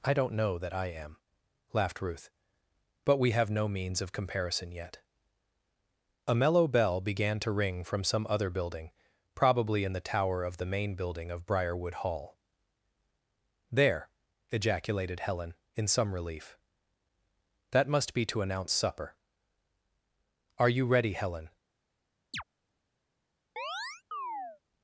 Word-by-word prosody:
"I 140 - +4
don't 130 -4 +1
know 110 -4 +1
that 90 +1 -6
I 95 0 -2
am," 80 -3 -11 0.6
laughed - - 0
Ruth. 90 -3 -6 0.7
"But 140 0 +6
we 125 -2 +4
have 115 -2 +3
no 105 0 +1
means 95 -2 -2
of 95 -2 -5
comparison 90 -3 -2
yet" 85 0 -12 1.2
A 120 - +4
mellow 155 +8 +6
bell 105 - +3
began 105 +1 0
to 110 - 0
ring 95 -3 0
from 100 +3 -3
some 110 +5 +2
other 105 -2 +1
building 85 -3 -5 0.4
probably 120 -6 +4
in 95 -1 -2
the 90 - -4
tower 95 -4 0
of 90 0 -5
the 90 - -4
main 100 +1 -2
building 90 -2 -5
of 85 0 -8
Briarwood 90 -3 -1
Hall. - - -5 1.3
"There!" - - +4 0.4
ejaculated 95 -4 -1
Helen, 85 -1 -4 0.2
in 110 -2 -1
some 100 -1 +4
relief. 85 -3 -8 1.1
"That 135 +2 +5
must 145 -4 +1
be 120 -2 +2
to 110 - -1
announce 95 -4 -2
supper." - - +1 1.4
"Are 120 - +6
you 125 +2 +2
ready, 120 -4 +4
Helen 85 -3 -5
95 Hz, 130 wpm, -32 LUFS, 90-110 Hz, 1.4 s, But